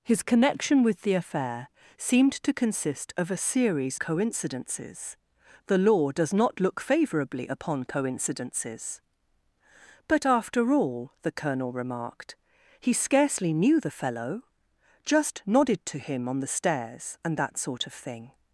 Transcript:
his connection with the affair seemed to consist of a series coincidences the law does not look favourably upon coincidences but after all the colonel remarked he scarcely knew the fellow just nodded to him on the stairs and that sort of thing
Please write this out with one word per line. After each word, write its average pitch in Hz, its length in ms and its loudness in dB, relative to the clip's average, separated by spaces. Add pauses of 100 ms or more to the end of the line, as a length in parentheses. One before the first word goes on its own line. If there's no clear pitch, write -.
his - 200 0
connection 262 600 4
with 226 200 2
the 202 100 2
affair 131 560 -4 (260)
seemed 262 380 4
to - 200 -2
consist - 640 -2
of 180 120 -2
a 190 80 -4
series 170 640 0
coincidences - 1160 -6 (500)
the 196 120 4
law 185 320 6
does 160 240 0
not 220 240 2
look 185 220 0
favourably 156 640 0
upon 139 380 -4
coincidences 131 1160 -6 (1080)
but 311 180 2
after 247 480 2
all 135 480 0
the 160 120 -4
colonel 131 380 -2
remarked 123 640 -8 (460)
he 247 140 0
scarcely 269 580 2
knew 247 260 4
the 156 120 -2
fellow 127 540 -6 (600)
just - 400 0
nodded 233 400 2
to - 140 -10
him 123 300 -4
on 135 120 -2
the 135 140 -6
stairs 127 680 -4
and 165 140 -2
that 147 220 -4
sort 127 260 -6
of - 80 -14
thing 120 380 -14 (220)